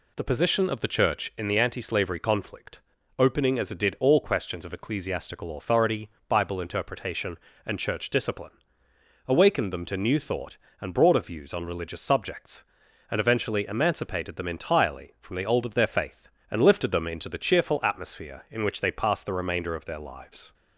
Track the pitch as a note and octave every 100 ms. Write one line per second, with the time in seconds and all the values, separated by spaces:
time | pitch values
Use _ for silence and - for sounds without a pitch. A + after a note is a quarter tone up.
0 | _ - - B2 F3 - F#3+ C#3+ G#2 -
1 | F2+ D2 - - G#2 G#2 A#2+ B2 - A2
2 | F#2 F2 - G#2 - - - - _ _
3 | _ - C3 D3 C3 C3 G2+ F2+ G2 -
4 | C3 D3+ - F#2 - F2+ E2 F2 - G#2
5 | F2+ F2+ - F2 E2+ D2+ - A#2 A2 G#2+
6 | G#2+ _ _ A2 F#2+ F#2+ E2+ G2 E2+ F2+
7 | F#2 E2+ F#2+ E2+ - _ - G2 - F2+
8 | - C3+ - G2+ D#2+ _ _ _ _ _
9 | _ _ - C3+ G3 G3+ G2+ F2 F2 F#2+
10 | G#2+ D3 - D#2 - - _ _ - G#2
11 | E3 C#3+ - D#2+ C#2+ F2 E2+ F2 E2+ -
12 | - C3+ - - - - _ _ _ _
13 | _ G#2+ G#2+ A#2+ - G#2 F#2+ G#2+ E3 -
14 | - F2+ D#2+ D#2+ F2 E2+ - E3 F#2 C2+
15 | - _ - F2+ G2 B2 A#2 A2+ G#2+ -
16 | D#2 - _ _ _ G#2+ D3+ G3 A2 F2+
17 | E2 E2 - F2 - F3+ E3 D3+ A2 G2
18 | F2+ - D2+ C2+ - A2+ G#2 - G2 -
19 | A2 G2 - F#2 F2+ F2 E2+ E2 - D2+
20 | D2 C2 - - - _ _